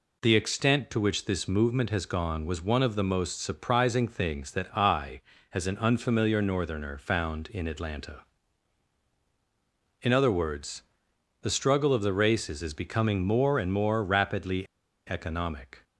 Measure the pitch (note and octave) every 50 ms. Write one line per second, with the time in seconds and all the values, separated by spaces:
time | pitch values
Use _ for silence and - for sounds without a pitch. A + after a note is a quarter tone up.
0 | _ _ _ _ - A#2 A2 G#2+ G#2 - - - - C#3 C#3 A2+ A2 - - A2+
1 | G#2 G2+ F#2+ - - - G2 D#2+ - - F#2+ G2+ A2+ A#2+ A#2 C3 B2 - G#2+ F#2+
2 | E2+ - F#2+ F2+ E2+ E2 D#2+ D#2+ D#2 E2 F#2 E2 E2 G2 A#2 C3 C3+ A#2+ G#2 G#2
3 | G2 F#2+ F#2 F#2 F2+ E2 - - - - D#2 - - - B2 A#2+ B2 B2+ A2 B2+
4 | A#2+ G#2+ - - F#2+ E2 D2+ C#2 C#2 - - F#2+ F#2 - - G#2+ G2+ G2+ E2+ D2+
5 | C#2 C#2 C2+ - _ - - - _ _ - G2 E2 F#2 G2 G2+ A2+ A2+ A#2+ A#2
6 | - B2+ A#2 A2 A2 A2 A2 G#2+ G#2 G2 F#2 F2+ F2 D#2+ D#2+ D2+ D2 C#2+ C#2+ D2
7 | - - G2 F2 E2+ D#2+ D#2 D#2+ D#2+ - - F#2+ E2 E2 D2+ - E2+ D#2 D2+ C#2+
8 | - - D2 - - _ _ _ _ _ _ _ _ _ _ _ _ _ _ _
9 | _ _ _ _ _ _ _ _ _ _ _ _ _ _ _ _ _ _ _ _
10 | - B2 B2 C3+ C#3 B2+ G2 F2 E2 D#2 D2+ D2 C#2+ - - - _ _ _ _
11 | _ _ _ _ _ _ _ _ - A2 - - - C#3 C#3 D3 C#3+ D3 C3+ A2+
12 | G2+ G#2 F#2 G2 G#2+ A2 A2+ G#2 - - D#2+ D2 E2+ D#2+ D#2 - F#2 - - A2+
13 | A2 A2 G#2 F#2+ F2+ F#2+ A2 A#2+ C3+ C#3 C#3+ C3+ F#2 F2+ F#2+ G2+ G#2 G#2+ A2 A2+
14 | G#2+ F2 G2 G2 G2 - - G2 F#2+ F#2 F#2+ F#2 F#2+ - _ _ _ _ _ _
15 | _ - F#2 E2+ - E2+ E2 E2+ E2+ E2+ D2+ C#2+ C2+ _ - - _ _ _